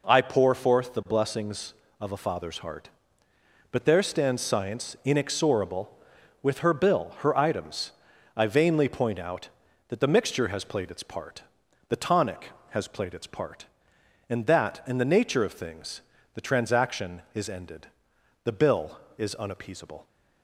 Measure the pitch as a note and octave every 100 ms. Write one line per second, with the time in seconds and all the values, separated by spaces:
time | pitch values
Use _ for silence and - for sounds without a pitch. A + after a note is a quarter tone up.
0 | - C3 B2+ C#3 C3 B2+ B2+ B2 B2 -
1 | - A2 G#2+ A2+ G#2 G2+ - - _ _
2 | G#2 G2 G#2 F2+ E2+ - E2+ D2+ - _
3 | _ _ _ _ _ _ _ B2+ - E3+
4 | G3+ - C#3 B2 - A2 F#2+ A#2 - -
5 | C3+ D3 C#3 - D#3 A#2 F#2 F#2 G#2+ -
6 | - - _ _ C#3 C3+ E3+ D3 F#3+ C3+
7 | E2 - C#3+ C3+ D#3 A2+ D#2 - - _
8 | _ _ _ - A2 C3 E3+ D#3 C#3 -
9 | A#2+ F#2+ F2 F2+ - _ _ _ _ A#2
10 | C#3 G3+ - - A2 G2 - G#2+ F2+ F2
11 | - - D#2 - - _ _ _ _ A#2
12 | - F3 B2+ D#2+ - - _ G#2+ - -
13 | F#2 F2 - - E2 - - _ _ _
14 | _ _ _ A#2+ A2 D#3+ G#2+ - - B2+
15 | B2 F#3+ B3 C3 G2 - E2+ D#2+ - -
16 | _ _ _ - - C3 A2+ A#2+ B2+ -
17 | F#2+ F2 - G#2+ G2+ F#2 F2 D#2 - _
18 | _ _ _ _ - G#2 D3+ G2+ D2+ -
19 | - - G#2+ - G#2 F#2+ - F2+ - D2+
20 | _ _ _ _